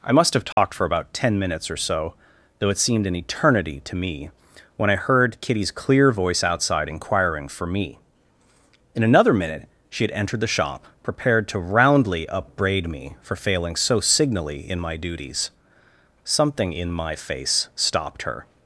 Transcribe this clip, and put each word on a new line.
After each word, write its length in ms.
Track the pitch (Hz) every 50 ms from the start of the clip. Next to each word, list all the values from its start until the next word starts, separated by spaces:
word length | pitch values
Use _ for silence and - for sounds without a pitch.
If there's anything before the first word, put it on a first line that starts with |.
| -
I 80 | -
must 220 | 127 151 170 - -
have 120 | 127 -
talked 280 | - - - 98 - -
for 120 | - 95
about 280 | 80 85 82 82 - -
ten 240 | - - 123 104
minutes 320 | 98 98 92 82 78 - -
or 80 | 82
so, 380 | - - - 90 80 78 82 - _ _ _ _ _ _ _ _ _
though 100 | 107 101
it 100 | 98 -
seemed 260 | - - 117 110 101
an 100 | 95 90
eternity 680 | 87 85 - - - - 156 127 104 80 78 71 69 -
to 100 | - -
me, 360 | 90 90 92 78 - 73 85 _ _ _ _ _ - - _ _
when 140 | - 107 101
I 60 | 101
heard 460 | 95 - - 135 127 123 123 - _
Kitty's 280 | - - 123 107 95 -
clear 420 | - - - - 135 135 139 135
voice 320 | 117 98 92 90 90 - -
outside 460 | 87 87 82 - - 87 78 76 73
inquiring 580 | 76 78 - - 107 98 92 87 78 76 71
for 200 | 65 - - 90
me. 320 | 85 90 101 95 69 - - _ _ _ _ _ _ _ _ _ _ _ _ _ _ _ _ _ _ _
In 80 | 117 110
another 300 | 113 127 175 233 247 143
minute 340 | 98 87 78 78 71 - _ _ _ _ _
she 140 | - - 120
had 80 | 104
entered 280 | - 101 104 - - 110
the 80 | 107
shop, 380 | - - - 85 71 65 - - - _ _ -
prepared 440 | - - - - 131 113 110 104 -
to 100 | - 101
roundly 680 | 85 87 98 113 123 139 143 143 127 104 90 82 78 -
upbraid 580 | - 95 - - - - 101 95 98 95 82
me 280 | 82 78 67 65 69 - -
for 140 | _ - 101
failing 400 | - - 104 95 87 85 85 82
so 240 | - - - 127 104
signally 680 | - - - - 156 139 110 92 78 73 73 69 82 -
in 100 | 95 87
my 180 | 85 82 80
duties. 540 | 80 85 87 85 78 73 65 62 - - - _ _ _ _ _ _ _ _ _ _ _ _ _ _ _
Something 500 | - - - 151 147 143 - 104 90 78
in 180 | 82 87 85
my 240 | 85 85 82 80 78
face 540 | - - - 73 65 67 - - - - - _
stopped 480 | - - - - 82 - - - - -
her. 220 | - 57 - - _ _ _ _